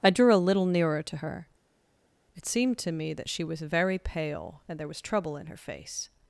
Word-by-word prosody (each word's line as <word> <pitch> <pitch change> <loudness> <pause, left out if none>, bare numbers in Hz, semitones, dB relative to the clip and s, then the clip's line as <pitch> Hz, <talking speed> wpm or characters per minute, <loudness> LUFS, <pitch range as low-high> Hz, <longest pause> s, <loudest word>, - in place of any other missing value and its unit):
I 195 - +11
drew 235 +5 +8
a 185 -4 +6
little 195 0 +4
nearer 165 -4 +2
to 155 - -8
her. 155 0 -8 0.9
It - - -17
seemed 245 0 +2
to 175 - -3
me 155 -1 -4
that 130 - -9
she 170 - -2
was 165 0 -6
very 170 +4 +1
pale, 155 -3 -6
and 165 -2 -9
there 150 - -7
was - - -10
trouble 185 -9 -2
in 145 - -12
her - - -14
face. - - -9
170 Hz, 220 wpm, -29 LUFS, 155-190 Hz, 0.9 s, I